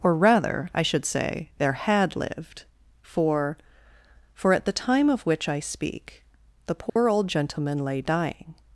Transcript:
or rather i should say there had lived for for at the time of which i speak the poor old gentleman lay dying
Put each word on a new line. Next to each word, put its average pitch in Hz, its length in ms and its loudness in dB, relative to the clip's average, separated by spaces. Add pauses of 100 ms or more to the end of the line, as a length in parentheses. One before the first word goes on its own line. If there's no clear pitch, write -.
or 175 120 4
rather 196 580 2
i - 80 0
should 160 240 0
say - 520 -4
there 139 160 2
had 202 420 0
lived - 500 -8 (360)
for 151 560 -2 (760)
for 190 200 2
at - 120 0
the 196 80 0
time 277 360 2
of 269 160 0
which 160 220 0
i 147 120 -2
speak - 640 -10 (420)
the - 100 -4
poor - 340 0
old 208 180 2
gentleman 143 560 -2
lay 135 180 -4
dying 160 540 -4 (200)